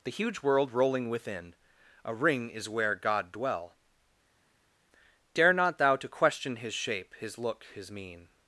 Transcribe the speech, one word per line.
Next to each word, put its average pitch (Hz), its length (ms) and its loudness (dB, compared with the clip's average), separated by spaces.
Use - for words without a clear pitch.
The 127 80 -6
huge 214 300 -4
world 139 300 2
rolling 127 380 2
within 98 460 -8
a 113 120 -6
Ring 123 340 0
is 107 180 -10
where 107 280 0
God 101 360 -2
dwell. 104 440 -6
Dare 170 180 8
not 180 260 2
thou 135 180 6
to - 120 -8
question 139 480 0
His 113 180 -8
shape, 98 440 -6
His 110 200 -10
look, 117 260 -6
His 98 160 -14
mien! 90 400 -14